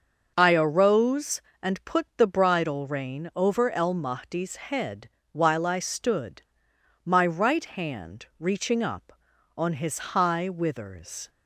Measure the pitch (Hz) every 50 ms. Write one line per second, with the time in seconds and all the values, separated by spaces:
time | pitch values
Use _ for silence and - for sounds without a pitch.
0 | _ _ _ _ _ _ _ - 180 175 170 160 156 151 147 180 196 202 208 220
1 | 233 247 262 285 294 - - - _ _ _ _ - 185 190 - _ - - 330
2 | 320 _ _ - 233 196 - 190 190 185 180 170 165 156 143 139 143 131 147 139
3 | 135 127 131 143 165 175 _ 180 185 202 190 240 240 247 - - 170 180 180 180
4 | 147 127 123 120 - _ - 175 185 180 - - - - 285 269 196 120 101 101
5 | - - _ _ _ _ _ 151 165 160 156 165 170 175 180 185 - - - -
6 | - 254 214 160 120 95 - - _ _ _ _ _ _ _ _ _ _ _ _
7 | _ 170 180 180 180 175 160 165 208 240 302 330 - - - 196 175 156 131 107
8 | 85 82 90 117 - _ _ _ 151 180 202 185 - - 240 233 226 156 101 87
9 | _ - - _ _ _ _ _ _ _ _ - 160 170 165 123 160 156 - -
10 | - - - 202 180 175 170 170 180 190 180 170 170 160 135 120 104 98 95 87
11 | 90 - - - - - _ _ _